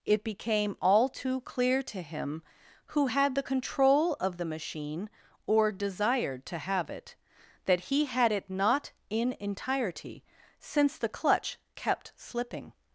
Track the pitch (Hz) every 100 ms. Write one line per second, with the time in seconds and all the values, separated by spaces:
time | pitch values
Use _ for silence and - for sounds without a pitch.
0 | - 208 226 202 226 214 208 - 180 208
1 | 254 - 254 254 - - 247 262 262 196
2 | 151 156 139 160 - _ - - - 302
3 | 269 247 285 262 - 262 - - 269 277
4 | 339 - 190 175 170 160 - 156 147 151
5 | 208 _ _ _ - 220 214 190 202 185
6 | 208 262 156 127 - 165 175 190 135 101
7 | - - _ _ - _ - 180 - 277
8 | 285 240 233 208 - 185 202 277 - _
9 | _ 220 247 - - 196 - 269 214 -
10 | 127 - _ _ - _ - 294 285 -
11 | 220 - - - - - _ - 233 -
12 | - _ - 233 240 - - _ _